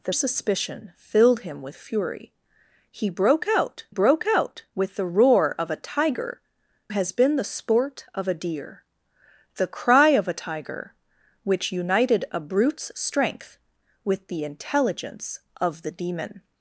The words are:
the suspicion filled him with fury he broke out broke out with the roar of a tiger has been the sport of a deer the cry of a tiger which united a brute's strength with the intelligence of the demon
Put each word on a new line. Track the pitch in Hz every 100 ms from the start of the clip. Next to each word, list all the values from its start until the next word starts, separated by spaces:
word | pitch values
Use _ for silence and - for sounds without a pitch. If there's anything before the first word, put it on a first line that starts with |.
the | -
suspicion | 180 269 - - 190 - - 185 _
filled | - 214 240 233
him | 185 143
with | 135 -
fury | - 220 170 73 - _ _ _ _ _ _
he | - 208
broke | 170 196 320 392
out | 427 - - -
broke | - 208 311 415
out | 427 143 - _
with | - 190 -
the | 185
roar | 175 262 226 151 -
of | 165
a | 160
tiger | - - 311 247 - - _ _ _ _ _
has | 202 180
been | - 269 294
the |
sport | - - - 226 277 - -
of | - 185
a |
deer | 165 175 156 - 190 _ _ _ _ _ _ _ -
the | 185
cry | - - 262 302
of | 269 180
a |
tiger | 165 - 156 - - - _ _ _ _ _
which | 202 185 -
united | 180 175 196 247 214 -
a | 175
brute's | 151 190 254 311 -
strength | - - 285 220 - - _ _ _ _ _
with | 208 196 _
the | 170
intelligence | 147 147 - 294 247 165 101 - - - _ -
of | 175 165
the | 156
demon | 170 180 175 107 185 _ _